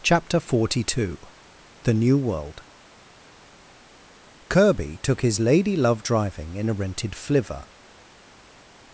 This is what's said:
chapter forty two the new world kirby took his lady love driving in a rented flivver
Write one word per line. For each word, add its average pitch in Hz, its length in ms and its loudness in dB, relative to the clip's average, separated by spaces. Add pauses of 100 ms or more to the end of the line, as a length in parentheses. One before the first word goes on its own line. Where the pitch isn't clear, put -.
chapter 170 360 0
forty 113 500 0
two 90 300 -4 (640)
the 120 100 2
new 117 240 4
world 87 460 -4 (1900)
kirby 113 540 2
took 131 180 0
his 110 180 0
lady 175 380 2
love 117 260 0
driving 95 540 -2
in 107 140 -2
a 110 40 -2
rented 95 400 -6
flivver 127 520 -2 (1300)